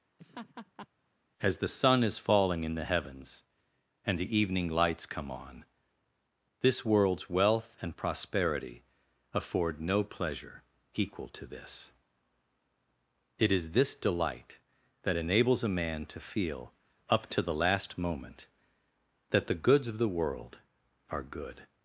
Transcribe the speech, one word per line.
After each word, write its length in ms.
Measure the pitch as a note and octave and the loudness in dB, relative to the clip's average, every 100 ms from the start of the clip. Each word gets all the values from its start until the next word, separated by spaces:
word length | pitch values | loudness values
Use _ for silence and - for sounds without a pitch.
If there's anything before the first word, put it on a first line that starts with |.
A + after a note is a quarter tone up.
| _ _ - B3+ A3+ - G#3 - G3+ _ _ _ _ _ | _ _ -18 -16 -16 -18 -20 -20 -20 _ _ _ _ _
As 160 | G2+ F2+ | -2 0
the 100 | F#2+ | -4
sun 340 | - C3 B2+ | 2 4 4
is 160 | A2+ - | 2 -2
falling 460 | - G#2 F#2+ E2+ | 4 4 4 0
in 120 | D#2+ D#2+ | -2 -4
the 100 | D#2+ | 0
heavens 580 | F2 C#2 C2+ C2 - _ _ _ _ _ _ - | -2 -2 -14 -16 -18 _ _ _ _ _ _ -4
and 120 | F2 | -2
the 200 | F2+ G#2+ | 0 0
evening 320 | G2+ F#2+ F2 | 2 0 0
lights 360 | D#2+ E2+ E2 - | 2 2 0 -8
come 240 | - C#2 | -8 -8
on, 360 | C2 C2+ B1+ - _ _ _ _ _ _ _ _ _ | -10 -12 -18 -20 _ _ _ _ _ _ _ _ _
this 240 | C3 B2 A2+ | 0 2 4
world's 420 | G#2+ G2 F2+ - | 6 6 2 0
wealth 480 | F2+ G2+ A2+ - - | 4 4 4 -2 -10
and 140 | F2+ - | -8 -4
prosperity 880 | F2 E2 - G2+ F2 C#2+ B1+ B1 _ _ _ _ _ | -4 -4 -4 0 0 0 -6 -14 _ _ _ _ _
afford 440 | - - F#2+ E2+ D2+ | -6 -2 0 0 -2
no 240 | D#2+ G2+ | 0 0
pleasure 600 | G#2 - E2+ C#2+ - - _ _ _ | 0 -4 -4 -4 -10 -18 _ _ _
equal 340 | - G2 - C2 | -4 -4 -4 -12
to 180 | - C2+ | -12 -14
this. 460 | C2 - - - _ _ _ _ _ _ _ _ _ _ _ _ _ _ - | -14 -12 -12 -12 _ _ _ _ _ _ _ _ _ _ _ _ _ _ 0
It 140 | A2 | 2
is 200 | F#2+ D#2+ | 2 2
this 220 | F#2+ C#3 | 2 2
delight 680 | - G#2+ F2 D#2 B1 - - _ _ _ _ | 0 0 2 -2 -2 -16 -20 _ _ _ _
that 160 | G2 E2+ | -2 -2
enables 440 | E2 G#2 B2 A#2+ | 2 4 4 2
a 60 | A2 | 0
man 380 | F2+ E2 D#2 D2+ | 0 -2 -4 -8
to 140 | E2 | -12
feel, 520 | - A2 E2+ C2+ B1 _ _ _ - | -6 -4 -2 -4 -10 _ _ _ 0
up 180 | A2 - | 0 2
to 120 | - | -2
the 120 | F2 | 0
last 440 | D2+ E2+ F#2+ - - | 2 2 2 -2 -4
moment, 480 | F2 D2+ B1+ - - _ _ _ _ _ _ _ _ | -2 -2 -8 -18 -20 _ _ _ _ _ _ _ _
that 160 | G#2 - | 0 0
the 80 | |
goods 340 | F2 A#2+ C#3+ A#2+ | 0 4 4 2
of 100 | A2 | -2
the 100 | A2+ | 0
world 520 | E2+ D#2 B1+ A1+ - _ _ _ _ _ | 0 -2 -2 -10 -18 _ _ _ _ _
are 120 | D2+ | -8
good. 440 | C2+ D#2+ C2+ - - _ | -6 -10 -10 -12 -20 _